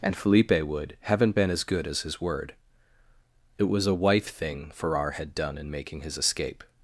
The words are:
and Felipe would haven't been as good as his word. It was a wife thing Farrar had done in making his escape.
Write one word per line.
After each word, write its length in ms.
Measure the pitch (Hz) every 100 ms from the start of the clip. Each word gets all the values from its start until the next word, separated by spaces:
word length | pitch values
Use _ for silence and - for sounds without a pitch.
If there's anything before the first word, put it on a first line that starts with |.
and 140 | -
Felipe 360 | 92 101 104 113 85
would 340 | 76 76 71 -
haven't 340 | - 104 113
been 160 | 104 95
as 140 | 87
good 240 | - 92 76
as 140 | 73
his 200 | 78 -
word. 320 | 87 71 - - _ _ _ _ _ _ _ _ _ -
It 60 |
was 240 | 98 101 98
a 60 |
wife 340 | 90 98 101 -
thing 440 | - 80 69 78
Farrar 380 | - 82 76 73
had 240 | - 76 73
done 220 | 76 71
in 120 | 73
making 320 | 73 78 78
his 160 | 76 73
escape. 460 | - - 67 - - _